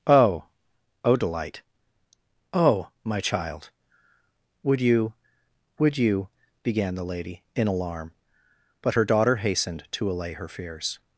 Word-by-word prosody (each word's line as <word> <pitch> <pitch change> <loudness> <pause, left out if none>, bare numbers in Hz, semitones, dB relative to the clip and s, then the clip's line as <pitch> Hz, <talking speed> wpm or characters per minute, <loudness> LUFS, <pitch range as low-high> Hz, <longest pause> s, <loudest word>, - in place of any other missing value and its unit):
"Oh, 120 - +7 0.6
Odalite! - - +1 0.9
Oh, - - +4
my 105 -3 -2
child! - - -3 0.9
Would 135 -1 +2
you 115 -3 +4 0.6
would 150 -1 +3
you" 100 -6 +2 0.3
began 105 -6 -1
the 90 - -5
lady, 90 0 -8
in 115 -3 +2
alarm; 85 -4 -4 0.7
but - - 0
her 115 - +4
daughter 110 +4 +4
hastened 90 -7 -1
to 100 - -2
allay 90 -2 -5
her 80 - -10
fears. 80 -2 -6
100 Hz, 120 wpm, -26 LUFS, 90-115 Hz, 0.9 s, Oh